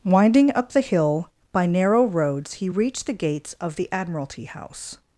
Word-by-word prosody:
Winding 220 +9 +6
up 245 0 -2
the 275 - +4
hill 165 - 0 0.2
by 185 -2 +1
narrow 190 +7 +4
roads, 150 - -2
he 190 - -5
reached 215 +8 -2
the 285 - -4
gates 155 - -5
of 170 -3 -7
the 180 - -6
Admiralty 170 -7 -6
House. - - -13
185 Hz, 175 wpm, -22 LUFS, 160-225 Hz, 0.2 s, Winding